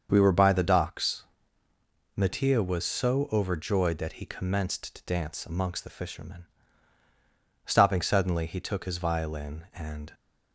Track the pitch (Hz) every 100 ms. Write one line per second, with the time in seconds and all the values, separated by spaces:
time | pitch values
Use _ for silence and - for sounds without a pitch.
0 | - 104 98 90 98 92 87 90 80 -
1 | - - - _ _ _ _ _ _ _
2 | _ - 95 - 135 127 92 87 - -
3 | 123 135 - 107 92 85 - 98 90 80
4 | 80 - - - 92 101 92 - - -
5 | - 87 78 - - 87 92 90 - -
6 | 87 - 85 85 87 _ _ _ _ _
7 | _ _ _ _ _ _ - - 98 95
8 | - 101 90 85 80 92 - 101 - 87
9 | 85 82 80 78 73 78 - - 78 76
10 | 76 - _ _ _